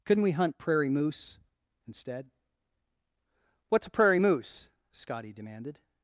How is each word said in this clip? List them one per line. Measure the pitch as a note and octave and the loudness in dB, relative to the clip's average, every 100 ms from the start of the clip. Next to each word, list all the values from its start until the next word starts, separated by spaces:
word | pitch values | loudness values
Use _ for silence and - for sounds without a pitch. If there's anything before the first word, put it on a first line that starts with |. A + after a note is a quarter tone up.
Couldn't | - G#3 | 2 2
we | G3+ | 4
hunt | D3+ F3 - | 2 0 -2
prairie | - D#3 C#3+ | 0 0 2
moose | C#3+ D3+ - - - _ _ _ _ - | 0 -2 -4 -16 -18 _ _ _ _ -20
instead?" | A2 - B2+ C3+ _ _ _ _ _ _ _ _ _ _ _ _ _ _ | -14 -12 -12 -12 _ _ _ _ _ _ _ _ _ _ _ _ _ _
"What's | A3 - | 0 0
a | |
prairie | - G#3 F3+ | 4 6 6
moose?" | G3+ D3 - - - _ _ | 4 2 -2 -18 -20 _ _
Scotty | - - A#2 A2 | -20 -10 -10 -10
demanded. | G#2+ G#2+ A2 B2+ D3 _ _ | -14 -14 -12 -12 -14 _ _